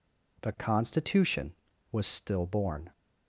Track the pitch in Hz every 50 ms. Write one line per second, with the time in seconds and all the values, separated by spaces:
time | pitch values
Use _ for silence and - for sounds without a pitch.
0 | _ _ _ _ _ _ _ - - 113 - - - - 110 107 117 - - 160
1 | - - - 196 185 - - - 69 73 - _ _ _ _ _ _ _ - 110
2 | 101 - - - - - 101 92 87 92 104 104 101 92 78 73 78 - _ _
3 | _ _ _ _ _